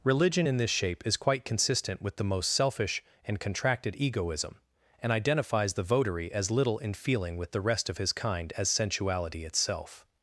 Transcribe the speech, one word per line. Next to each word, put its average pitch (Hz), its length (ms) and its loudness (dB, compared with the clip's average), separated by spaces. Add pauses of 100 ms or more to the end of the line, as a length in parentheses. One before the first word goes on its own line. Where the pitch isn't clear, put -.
Religion 160 440 4
in 135 100 2
this 120 160 2
shape - 340 -2
is 107 120 0
quite 135 260 2
consistent - 580 -2
with 101 140 -4
the - 80 -4
most 95 280 0
selfish - 520 0 (220)
and 104 120 -2
contracted 110 600 -2
egoism, 104 580 -2 (480)
and 117 80 0
identifies 110 640 2
the 98 100 -2
votary 92 480 2
as 101 180 -2
little 113 300 2
in 104 140 -4
feeling 95 420 -2
with 87 160 -4
the 101 100 0
rest 110 280 0
of 92 80 -4
his 95 160 -2
kind 87 420 -2
as 98 140 0
sensuality 90 760 -2
itself. - 600 -4 (180)